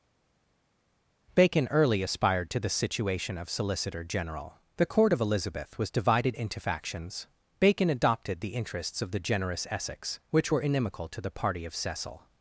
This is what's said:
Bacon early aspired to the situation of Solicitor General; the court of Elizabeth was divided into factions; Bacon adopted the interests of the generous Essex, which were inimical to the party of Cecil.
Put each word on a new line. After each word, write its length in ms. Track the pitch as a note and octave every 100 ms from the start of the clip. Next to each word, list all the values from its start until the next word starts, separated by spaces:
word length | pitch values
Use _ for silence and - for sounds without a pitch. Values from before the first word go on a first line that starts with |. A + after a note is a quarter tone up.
| _ _ _ _ _ _ _ _ _ _ _ _ _
Bacon 340 | - F3+ E3+ B2+
early 320 | D3 D3 G#2
aspired 460 | F#2 - G2+ F#2 E2+
to 100 | A2+
the 100 | G2+
situation 680 | - G#2+ - G2+ F#2 - F2+
of 120 | F2
Solicitor 540 | - G2+ F#2 G2+ F2
General; 520 | E2+ G2+ E2 D2+ D#2 - _
the 100 | -
court 280 | E3+ - A3
of 80 | D3
Elizabeth 580 | G#2+ G#2 F#2+ D#2 C#2+ -
was 120 | G#2+
divided 440 | - A2 A#2 B2+
into 280 | G#2+ F2 -
factions; 680 | - D#2+ - F2 E2+ - - _ _ _
Bacon 300 | F#3+ G3+ F3+
adopted 500 | C3 C3+ A2+ - F2
the 140 | G#2
interests 480 | A2+ A2 F2 - -
of 80 | F#2+
the 100 | G2
generous 460 | E2+ G#2 F#2 F2 -
Essex, 500 | G#2 - - - - _
which 220 | D#3 -
were 120 | D3
inimical 460 | C#3+ C#3+ G#2+ - E2
to 140 | -
the 80 | F#2
party 340 | - G#2+ F2
of 100 | E2
Cecil. 500 | - F#2+ D#2+ - - _ _